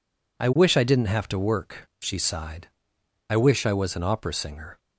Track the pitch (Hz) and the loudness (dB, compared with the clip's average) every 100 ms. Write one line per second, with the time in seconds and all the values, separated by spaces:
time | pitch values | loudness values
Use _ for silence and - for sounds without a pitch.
0 | _ _ _ _ 123 135 180 143 123 131 | _ _ _ _ 0 4 4 4 4 2
1 | 110 107 - 98 101 104 - - - _ | 2 -2 -2 -2 0 -2 -4 -20 -20 _
2 | - 92 - 85 80 82 - _ _ _ | -8 -4 -4 -4 -8 -12 -16 _ _ _
3 | _ _ - 110 135 113 113 98 95 90 | _ _ -2 4 4 4 0 0 -2 -2
4 | 90 110 85 - 80 78 78 - _ | -2 -2 -4 -6 -10 -12 -16 -20 _